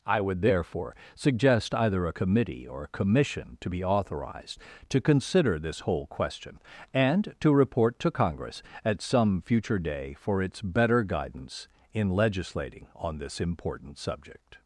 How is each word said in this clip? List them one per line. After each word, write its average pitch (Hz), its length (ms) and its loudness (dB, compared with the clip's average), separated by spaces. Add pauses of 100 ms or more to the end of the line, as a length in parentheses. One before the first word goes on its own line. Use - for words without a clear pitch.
I 107 160 2
would 95 200 -2
therefore 92 540 0 (200)
suggest 127 580 2
either 101 320 2
a 82 80 -2
committee 92 560 0
or 65 180 -10
a - 40 -16
commission 104 720 0
to - 80 -6
be 87 140 -4
authorized 92 760 -4 (300)
to 135 120 0
consider 143 580 2
this 80 220 -6
whole 90 260 -2
question, - 520 -8 (360)
and 135 460 2
to 151 120 4
report 123 480 4
to 170 100 0
Congress 73 520 -2 (220)
at 107 160 0
some 107 420 2
future 113 360 0
day 71 400 -6
for 98 220 -2
its 92 200 -4
better 117 420 2
guidance 73 680 -8 (240)
in 107 160 0
legislating 92 840 -2
on 80 240 -8
this - 220 -10
important 73 580 -6
subject. - 480 -12 (180)